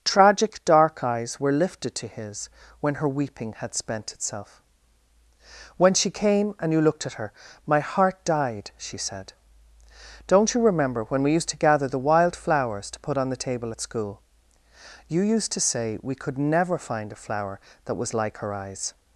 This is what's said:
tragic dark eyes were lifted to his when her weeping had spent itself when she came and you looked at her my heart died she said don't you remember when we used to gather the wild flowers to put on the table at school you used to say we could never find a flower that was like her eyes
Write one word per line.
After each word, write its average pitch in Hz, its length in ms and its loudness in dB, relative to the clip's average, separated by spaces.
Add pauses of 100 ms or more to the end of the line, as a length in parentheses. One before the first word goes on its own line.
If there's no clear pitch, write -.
tragic 202 600 6
dark 156 380 6
eyes 117 360 -4
were 139 120 2
lifted 147 440 -2
to - 120 -8
his 104 420 -12 (300)
when 147 160 -2
her 147 120 -2
weeping 135 460 -4
had - 220 -10
spent - 380 -6
itself - 500 -12 (1120)
when 185 160 6
she 185 160 0
came 202 500 0
and 160 140 0
you 160 80 4
looked 151 240 2
at 131 100 -10
her 107 160 -10 (360)
my 147 140 4
heart 190 440 0
died 135 520 -2
she - 200 -14
said 95 360 -10 (920)
don't 208 300 4
you 240 60 2
remember 143 420 2
when 135 180 -2
we 143 120 4
used 165 160 0
to - 160 -4
gather 147 220 4
the 127 180 -4
wild 165 300 4
flowers 123 560 -2
to - 80 -18
put 143 180 -4
on 131 120 -2
the 127 140 -6
table 120 280 -6
at 113 120 -10
school 104 400 -6 (880)
you 165 120 0
used 214 300 0
to 185 100 -6
say 113 400 -2
we 135 140 -6
could 131 240 -8
never 165 400 0
find 107 320 -8
a 107 100 -16
flower 101 380 -6 (260)
that 120 100 -4
was 117 180 -6
like 110 240 -2
her 104 160 -6
eyes 98 400 -10 (240)